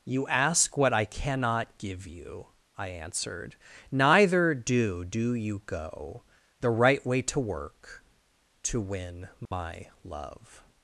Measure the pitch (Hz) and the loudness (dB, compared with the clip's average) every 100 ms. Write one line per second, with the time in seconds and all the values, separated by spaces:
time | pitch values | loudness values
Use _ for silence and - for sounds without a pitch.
0 | - 127 139 131 143 170 - - 135 110 | -2 -4 2 2 4 4 2 4 4 4
1 | 110 - 139 135 120 117 110 _ 101 92 | 0 -2 -2 0 0 0 -2 _ -8 -8
2 | 95 85 - 90 - _ _ - 95 87 | -12 -14 -14 -14 -16 _ _ -10 -10 -8
3 | 80 - 110 92 - - - - - 131 | -8 -6 -6 -8 -12 -16 -20 -20 -4 2
4 | 139 180 202 180 170 139 117 123 110 87 | 6 8 6 6 4 2 2 2 2 0
5 | 90 113 117 120 107 101 - 85 80 - | -4 -2 -2 -2 -4 -6 -6 -8 -6 -10
6 | 76 117 _ _ _ _ 123 113 123 139 | -12 -12 _ _ _ _ 0 4 4 4
7 | 123 127 - 151 113 80 71 _ - - | 0 -2 0 -2 -2 -6 -8 _ -20 -20
8 | _ _ _ _ _ _ - 123 95 98 | _ _ _ _ _ _ -6 -4 -4 -6
9 | 90 87 90 _ - 92 85 87 - _ | -8 -12 -16 _ -8 -6 -6 -10 -18 _
10 | - 76 69 - - - _ _ | -12 -10 -10 -14 -20 -20 _ _